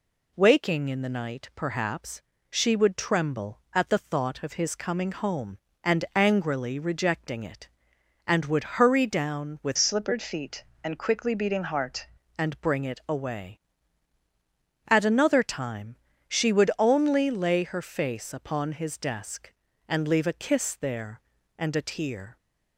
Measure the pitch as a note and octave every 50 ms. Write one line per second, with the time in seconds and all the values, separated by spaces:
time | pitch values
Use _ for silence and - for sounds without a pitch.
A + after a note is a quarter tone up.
0 | _ _ _ _ _ _ _ - F#3+ G#3 C#4+ D4+ - - E3+ D3 C#3+ C3+ C3 C3
1 | C3 B2+ B2+ B2 A#2 A#2 A#2+ B2+ - - _ - E3 C#3 A2 A#2+ A2 G#2 - -
2 | - - - - _ _ _ _ _ _ - - - A#3+ A3+ G#3 G#3+ G#3 F#3+ -
3 | - - G#3+ F3+ E3 D3+ C3+ A2+ G2+ G#2 G#2 _ _ _ - F#3 F3 _ G#3+ G3+
4 | _ _ - C#3+ B2+ B2+ C3 - - D3+ - - E3+ D#3 - - - - F3 F3+
5 | F#3 F#3 F#3 - - G#3 F#3 D3 A#2 G2+ G2 - _ _ _ _ - F3 E3+ E3
6 | D#3+ - _ G3 G3 G#3 G#3 G#3 D#3+ D#3+ C#3 C3 B2 A#2+ C3 C#3+ D3+ E3+ E3+ D#3+
7 | F#3 F3+ E3 - _ - B2+ A2+ A2 F#2+ - - - _ _ _ _ _ _ _
8 | _ _ _ _ _ - E3+ E3 D3 C#3+ D#3 D3 - - - - A#3+ B3 C4 C4+
9 | C4 A3+ - E3+ D3 D3+ D3 D3 D3 D3 D3+ D3+ - C#3+ C3+ - - - G3+ G#3
10 | G#3 - A#3+ A#3 - - - D#3+ C#3+ - - - - _ _ _ - D#3+ D#3+ -
11 | - - A3+ G#3+ - A#3+ A#3 G3+ G#3 G3+ G3 F#3+ F3+ D#3 D#3+ C#3+ C3 B2+ - -
12 | - - - _ _ _ _ - D#3+ D#3 C#3+ _ - D#3+ C#3+ C#3 C#3 C3 B2 -
13 | _ - D#3 C#3 C3+ B2+ A#2 G#2 F#2+ F#2 A2+ _ _ _ _ _ _ _ _ _
14 | _ _ _ _ _ _ _ _ _ _ _ _ _ _ _ _ _ - A3+ G#3+
15 | G3 G#3+ A3 B3 D4 D#4 D4 C4+ A3 - - - C3 A#2+ A2+ G#2 G#2 A2+ A#2+ _
16 | _ _ _ _ _ _ - - - A#3 G3+ G3+ G3+ F#3+ - - A3 A#3 C4 D4
17 | D4+ D4 C#4 C#4 C#4 C#4 B3+ G3 F3 F3 F3 F3+ F3+ - - F3+ - - - -
18 | D#3 C3 A#2+ A2 - - - C3 _ - D#3 D3 C#3+ D3+ D3+ D3 D#3+ D#3 - -
19 | - C#3+ A#2 G#2+ G2+ - - - - - _ _ _ _ _ _ _ - D#3+ D#3
20 | D#3 D3+ E3 D#3+ D3+ F3 D#3+ _ - - D4 C4 - - - _ - C#3 A#2+ A#2
21 | A2 G#2+ A2 - _ _ _ _ _ _ _ - E3+ D#3 D3 D#3 D3 - - -
22 | D#3+ C#3 A#2+ G2 F#2+ A#2 - _ _ _ _ _ _ _ _